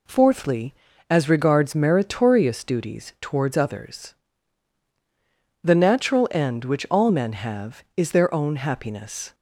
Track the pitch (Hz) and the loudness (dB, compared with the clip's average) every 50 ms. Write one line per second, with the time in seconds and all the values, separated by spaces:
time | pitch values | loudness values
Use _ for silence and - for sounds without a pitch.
0 | _ - - 262 262 269 262 - - 143 131 113 113 135 _ _ _ _ _ _ | _ -4 2 4 4 4 4 0 -4 -6 -6 -6 -6 -12 _ _ _ _ _ _
1 | _ _ 165 170 143 147 160 151 160 160 147 147 147 135 - 156 147 151 170 190 | _ _ 2 2 4 2 2 2 4 4 4 4 2 0 0 0 2 2 2 2
2 | 202 202 - - 247 247 254 233 160 123 117 - - - 127 117 - 110 113 113 | 0 -2 -2 2 4 4 4 4 2 0 -2 -6 -6 -4 -4 -4 -4 -8 -12 -12
3 | - - _ _ - - - 139 135 135 135 160 139 - 104 101 117 - - - | -16 -20 _ _ -10 -4 -2 -2 -2 0 0 0 -2 -2 -4 -12 -14 -16 -18 -20
4 | - - _ _ _ _ _ _ _ _ _ _ _ _ _ _ _ _ _ _ | -20 -20 _ _ _ _ _ _ _ _ _ _ _ _ _ _ _ _ _ _
5 | _ _ _ _ _ _ _ _ _ _ _ _ - 165 170 175 180 190 226 262 | _ _ _ _ _ _ _ _ _ _ _ _ 2 2 4 6 6 4 4 2
6 | - - 269 254 247 - - 165 143 131 120 117 123 127 139 143 - - - 196 | 0 0 0 0 0 0 0 -2 -2 -2 -4 -6 -4 -4 -4 -4 -2 -2 0 2
7 | 226 233 190 139 120 110 113 104 - 117 107 104 101 117 135 - _ _ _ - | 4 4 2 2 0 -4 -6 -8 -8 -8 -6 -8 -10 -12 -14 -18 _ _ _ -4
8 | 170 - - 175 175 - - 156 147 147 151 135 131 151 131 - - 117 107 101 | -4 0 2 2 2 2 0 -2 -2 -2 -4 -4 -4 -6 -6 -6 -8 -10 -10 -10
9 | 104 104 - - - - _ _ | -12 -14 -14 -14 -14 -16 _ _